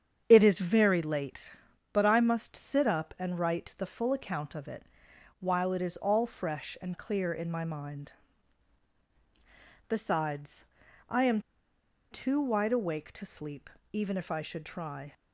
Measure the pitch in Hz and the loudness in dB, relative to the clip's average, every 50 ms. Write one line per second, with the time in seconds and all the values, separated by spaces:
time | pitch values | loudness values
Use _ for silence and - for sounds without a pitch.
0 | _ _ _ _ _ _ 233 220 202 214 180 - 185 170 214 220 214 202 185 170 | _ _ _ _ _ _ 10 12 12 8 6 4 0 2 4 6 6 6 4 2
1 | 156 151 156 147 143 135 _ - - - - - _ _ _ _ _ _ _ 208 | 0 0 -2 -2 -4 -6 _ -14 -16 -16 -20 -20 _ _ _ _ _ _ _ 4
2 | 202 208 214 233 233 233 233 226 - - - - - - - 269 294 240 175 156 | 4 6 4 4 4 4 2 0 -4 -10 -14 -12 -10 0 0 2 2 4 2 0
3 | 160 - - - 185 180 180 170 175 170 170 170 - - - - 196 - - - | -4 -8 -10 -6 -6 -4 -2 -2 0 0 0 -2 -4 -10 -8 -8 -8 -8 -6 -4
4 | 233 247 277 269 - - 185 151 151 151 - 156 135 - 127 - - - _ - | -2 -2 -2 -2 -4 -6 -6 -6 -6 -8 -10 -12 -10 -10 -14 -14 -16 -20 _ -20
5 | - - - - - - _ _ 185 180 180 180 185 185 185 180 185 175 - - | -20 -20 -20 -20 -20 -20 _ _ -4 -2 0 0 0 0 0 -2 -2 -4 -6 -4
6 | - 202 208 220 240 240 - - - 165 151 143 - - - - - 180 175 - | 0 2 2 2 0 -2 -6 -6 -4 -4 -4 -6 -8 -12 -12 -10 -8 -8 -8 -10
7 | - - 208 196 185 175 165 - 170 170 165 165 165 165 156 147 143 147 147 143 | -6 -4 -2 -2 0 -2 -2 -4 -4 -4 -4 -4 -4 -4 -6 -6 -8 -10 -10 -10
8 | 143 - - _ _ _ _ _ _ _ _ _ _ _ _ _ _ _ _ _ | -12 -14 -18 _ _ _ _ _ _ _ _ _ _ _ _ _ _ _ _ _
9 | _ _ _ _ _ _ _ _ _ _ - - - - - - _ _ 226 214 | _ _ _ _ _ _ _ _ _ _ -20 -20 -20 -20 -20 -20 _ _ -6 -6
10 | - - 185 160 156 151 147 147 147 - - - - _ _ _ - - - - | 0 0 0 0 0 -2 -4 -6 -10 -12 -14 -14 -16 _ _ _ -20 -20 -20 -20
11 | - - - 247 262 254 226 214 - _ _ _ _ _ _ _ _ _ _ _ | -14 -4 0 2 2 2 2 0 -2 _ _ _ _ _ _ _ _ _ _ _
12 | _ _ - - - 254 269 294 285 254 220 208 208 214 247 240 208 170 156 156 | _ _ -14 -6 -4 -2 0 0 0 0 0 0 2 2 0 0 0 -2 -4 -4
13 | 151 - - - 202 - - - 151 151 147 131 _ - - - _ _ - 208 | -8 -12 -14 -12 -12 -12 -10 -10 -10 -10 -10 -12 _ -20 -20 -20 _ _ -4 -4
14 | 208 190 196 190 165 - 170 156 156 - - 165 156 - - 180 165 151 143 139 | -4 -2 -4 -6 -4 -4 -6 -6 -6 -6 -10 -10 -10 -10 -10 -10 -8 -8 -10 -10
15 | 139 143 - _ _ _ | -12 -14 -18 _ _ _